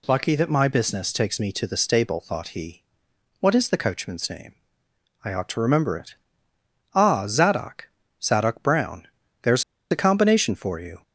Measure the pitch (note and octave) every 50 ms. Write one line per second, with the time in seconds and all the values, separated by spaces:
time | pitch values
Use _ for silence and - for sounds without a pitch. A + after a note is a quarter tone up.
0 | _ - C3 C3 - - D#3 C#3 E3+ E3 D#3 C#3 C3+ C3+ - B2+ A2 - - G2
1 | F#2+ - - - A2+ G2+ - - A2 G2 - - - F#2+ - - - - A#2+ A#2
2 | A#2 - E2+ E2+ - - E2+ D#2+ E2+ - - F2 E2 E2+ E2 _ _ _ _ _
3 | _ _ _ _ _ _ _ _ - G3 G3+ B3 A#3+ - - - - G#2 F2+ -
4 | - - F2+ E2 - - - - - - _ _ _ _ _ _ _ _ _ _
5 | _ _ _ _ - A2 F#2+ F#2 F#2 - - - A2+ A#2+ C#3+ D#3 D#3 A2 E2 D#2+
6 | D2 - - _ _ _ _ _ _ _ _ _ _ _ _ _ _ _ _ F#3+
7 | G#3 G#3 D3+ G2+ G2+ G2+ G#2 C3 E3+ G3 F#3+ A#2+ - - - - - _ _ _
8 | _ _ _ _ - - A#2+ G#2+ G#2+ A2+ A2 - _ C#3 D3+ D#3+ A2+ - E2+ F2+
9 | - - _ _ _ _ _ _ - A#2+ B2 B2 - _ _ _ _ _ E3+ -
10 | - F#3+ G3 G3 G#3+ G#3 A3 G#3+ - - F#2+ - - G2+ F2 E2 F2 F2 E2+ -
11 | _ _